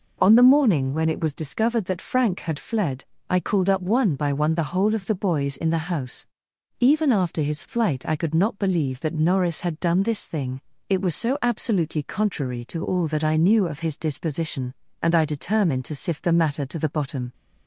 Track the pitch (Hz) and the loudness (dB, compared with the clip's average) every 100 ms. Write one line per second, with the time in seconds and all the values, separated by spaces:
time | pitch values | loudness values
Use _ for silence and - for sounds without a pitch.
0 | _ _ 190 226 254 285 269 151 131 147 | _ _ 4 8 8 6 4 2 0 0
1 | 160 - 160 - 156 - 226 233 190 175 | 0 0 -4 -4 -6 -2 0 0 -4 -6
2 | - 254 233 - - 147 - 220 165 131 | -2 0 0 -2 -6 -6 -4 -2 -2 -4
3 | - - _ 185 - 202 185 190 175 240 | -10 -20 _ -2 0 0 2 0 0 0
4 | 226 139 143 139 151 160 143 185 208 214 | 0 0 -2 0 0 0 -2 0 0 -2
5 | - 196 196 151 139 - 165 160 165 160 | -4 -2 0 0 -2 -2 -2 -2 -2 -4
6 | 127 - - _ _ _ _ _ 247 302 | -4 -8 -12 _ _ _ _ _ 2 2
7 | 311 214 180 - 143 151 - 233 214 131 | 2 2 0 0 -2 -2 -4 -2 0 0
8 | - 156 151 156 202 - 196 175 135 131 | -2 -2 0 2 0 0 0 0 -2 -2
9 | 156 151 160 190 180 165 175 156 180 180 | -4 0 2 2 0 -2 -4 -2 0 2
10 | 196 220 - 156 131 131 - - _ 185 | 0 -2 -4 -4 -4 -6 -12 -20 _ 0
11 | 175 - 233 277 240 226 - 202 156 156 | 2 0 0 0 -2 -2 0 0 0 -2
12 | - - 214 - 131 120 120 165 - 185 | -4 -2 -2 0 -4 -4 -6 -4 -2 0
13 | 160 151 156 156 175 226 180 147 160 - | 0 0 2 4 4 4 2 -2 -4 -2
14 | 156 - 160 143 160 139 127 - - - | -4 -2 -4 -2 -4 -4 -6 -8 -20 -2
15 | 170 165 156 151 - 220 185 131 - 151 | 2 2 2 -4 -2 0 2 0 -4 -4
16 | - 160 175 170 156 - 135 156 151 156 | -2 -2 0 2 2 -2 -6 -2 -2 -2
17 | 139 131 123 _ _ _ | -4 -4 -6 _ _ _